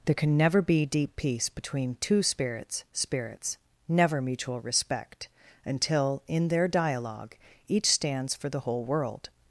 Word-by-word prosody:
There 155 - +3
can 150 0 +2
never 165 +6 +5
be 165 -3 +3
deep 145 0 -1
peace 125 -6 -1
between 130 -3 -5
two 205 -1 +3
spirits 125 - -1
spirits, - - -3 0.3
never 165 -3 +4
mutual 130 -1 -4
respect, 120 +1 -1 0.3
until 135 +1 0
in 165 +1 0
their 170 +2 +2
dialogue 120 -11 -2 0.3
each 205 +2 +1
stands 135 -3 +3
for 145 - -7
the 140 -1 -4
whole 120 -1 -3
world. 135 -3 -3
140 Hz, 145 wpm, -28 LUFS, 125-165 Hz, 0.3 s, never